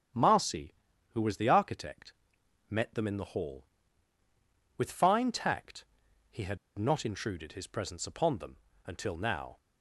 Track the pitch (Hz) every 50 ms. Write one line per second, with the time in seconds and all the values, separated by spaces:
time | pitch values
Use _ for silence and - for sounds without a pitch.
0 | _ _ _ 113 131 185 220 190 - - - 82 71 80 _ _ _ _ _ _
1 | _ _ _ 113 110 110 98 - 107 120 160 202 196 - - - - 73 - _
2 | - - _ _ _ _ _ _ _ _ _ _ _ _ 101 107 117 - _ 120
3 | 107 104 101 101 90 - - 101 85 71 67 65 _ _ _ _ _ _ _ _
4 | _ _ _ _ _ _ _ _ _ _ _ _ _ _ _ - 123 - - -
5 | 170 185 202 226 254 247 - - - 180 - - _ - - - - _ _ _
6 | _ _ _ _ _ _ _ - 101 87 98 - _ _ _ 101 104 135 156 147
7 | - 117 98 - - 110 95 80 80 76 - 95 87 - - 113 95 - 92 82
8 | - - - - 165 170 135 87 76 67 65 - _ _ _ _ _ - - -
9 | - 110 87 80 98 117 98 73 67 64 - _ _ _ _ _